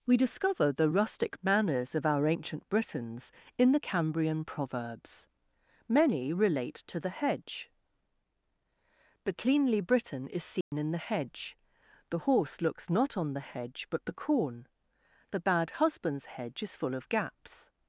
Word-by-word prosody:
We 245 Hz, 0 st, +8 dB
discover 265 Hz, -, +3 dB
the 155 Hz, +3 st, +3 dB
rustic 205 Hz, +7 st, +1 dB
manners 175 Hz, -11 st, +3 dB
of 155 Hz, -1 st, 0 dB
our 150 Hz, -1 st, +4 dB
ancient 155 Hz, -1 st, -1 dB
Britons 120 Hz, -, -2 dB, 0.2 s
in 250 Hz, +1 st, +8 dB
the 295 Hz, +1 st, +4 dB
Cambrian 160 Hz, -2 st, 0 dB
proverbs; 125 Hz, -7 st, -6 dB, 0.6 s
many 230 Hz, -, +4 dB
relate 170 Hz, -, +1 dB
to 170 Hz, -, -4 dB
the 185 Hz, +3 st, -3 dB
hedge. 285 Hz, +7 st, -3 dB, 1.6 s
"The -, -, 0 dB
cleanly 255 Hz, -4 st, +3 dB
Briton 175 Hz, -, +1 dB
is 175 Hz, -, -3 dB
seen 155 Hz, -3 st, -3 dB
in 150 Hz, +1 st, -1 dB
the 170 Hz, -1 st, -4 dB
hedge: 135 Hz, -5 st, -3 dB, 0.5 s
the 170 Hz, 0 st, -3 dB
horse 245 Hz, -, +3 dB
looks 160 Hz, +2 st, -1 dB
not 225 Hz, +6 st, +2 dB
on 150 Hz, -6 st, -1 dB
the 140 Hz, 0 st, -5 dB
hedge 125 Hz, 0 st, -8 dB
but 160 Hz, -, -3 dB
the -, -, -6 dB
corn: 135 Hz, -, 0 dB, 0.6 s
the 195 Hz, -, -1 dB
bad 175 Hz, -, +1 dB
husband's 160 Hz, -, -1 dB
hedge 120 Hz, -, -6 dB
is 210 Hz, -, -7 dB
full 130 Hz, -, -1 dB
of 130 Hz, -, -9 dB
gaps." -, -, -3 dB
165 Hz, 150 wpm, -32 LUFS, 140-215 Hz, 1.6 s, We